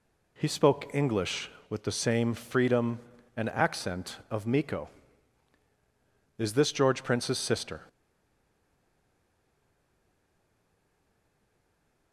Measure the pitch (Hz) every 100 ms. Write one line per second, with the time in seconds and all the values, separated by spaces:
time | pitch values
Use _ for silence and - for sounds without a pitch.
0 | _ _ _ - 151 - 151 139 - 143
1 | 143 107 87 - - - - 107 - -
2 | 123 117 117 113 - 131 123 120 117 117
3 | - - _ - 101 113 160 - 104 90
4 | - - - 110 107 135 151 90 73 -
5 | _ _ _ _ _ _ _ _ _ _
6 | _ _ _ - 107 117 147 - 135 127
7 | - 120 - 98 - 113 - 80 - _
8 | _ _ _ _ _ _ _ _ _ _
9 | _ _ _ _ _ _ _ _ _ _
10 | _ _ _ _ _ _ _ _ _ _
11 | _ _ _ _ _ _ _ _ _ _
12 | _